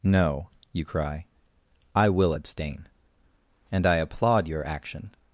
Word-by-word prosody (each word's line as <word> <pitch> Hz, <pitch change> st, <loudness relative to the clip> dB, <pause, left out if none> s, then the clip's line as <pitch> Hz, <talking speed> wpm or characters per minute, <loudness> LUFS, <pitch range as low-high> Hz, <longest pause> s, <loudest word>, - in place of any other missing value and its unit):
No, 90 Hz, -7 st, +3 dB, 0.2 s
you -, -, -2 dB
cry, 75 Hz, +1 st, -4 dB, 0.7 s
I 100 Hz, +1 st, +6 dB
will 95 Hz, -3 st, +4 dB
abstain. 75 Hz, -1 st, -6 dB, 0.8 s
And 95 Hz, -1 st, 0 dB
I 85 Hz, -2 st, +6 dB
applaud 100 Hz, +4 st, +2 dB
your 80 Hz, -2 st, -4 dB
action. 75 Hz, -1 st, -8 dB
80 Hz, 125 wpm, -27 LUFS, 75-95 Hz, 0.8 s, I